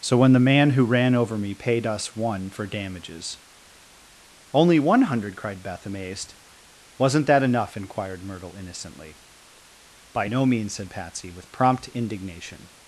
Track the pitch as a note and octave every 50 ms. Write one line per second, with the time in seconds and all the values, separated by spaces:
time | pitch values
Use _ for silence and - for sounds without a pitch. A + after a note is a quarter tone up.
0 | - - B2+ A#2+ C3 C3 B2+ B2+ B2+ C3 C3+ C#3+ D3 D3 C3 C3+ B2+ A2 B2 B2
1 | B2 B2+ B2+ B2 A#2+ G#2+ A2+ G#2 G#2 G2 G2 - - B2 A#2 A#2 A2 A2+ G#2+ G#2
2 | - - - A2 A2+ A#2 G#2 F#2+ F#2+ F#2+ - - G#2 G2 G2+ G#2 G2 F#2+ F#2 F2
3 | E2 - E2 E2 F2 - - - - - - - - - - - - - - -
4 | - - - - - - - - - - - C#3 E3 F3 E3+ D#3 C#3 D#3+ G#3 B3+
5 | C4+ F3+ - A#2 G2+ G2+ F#2+ - - G#2+ G2 F#2 F#2 G2 F2+ - - G2+ G2 G2
6 | F#2+ F#2 F#2+ - - - - - - - - - - - - - - - - -
7 | C3 C3+ B2+ D#3 C#3 C#3+ C#3+ C#3 C3+ B2+ B2 A#2+ G#2 - - G#2+ F#2+ F#2+ - -
8 | G2 F#2+ F#2 F2+ F#2 G2 F#2+ F2+ F#2 F2 F2 G2+ F#2 F2+ F2 - - F2 - C#2
9 | D#2 D#2 D2+ - - - - - - - - - - - - - - - - -
10 | - - - A#2 G2+ G#2 A#2 C3 C3+ C3 B2+ A2+ G#2+ G2 - - G2+ F#2 - G2+
11 | F2 E2+ - - - F2+ F2 F2+ - - - - C3 B2+ B2+ B2+ - - - B2
12 | A#2 G#2 - F#2+ F#2 F#2+ E2+ E2+ - - - - - - - - -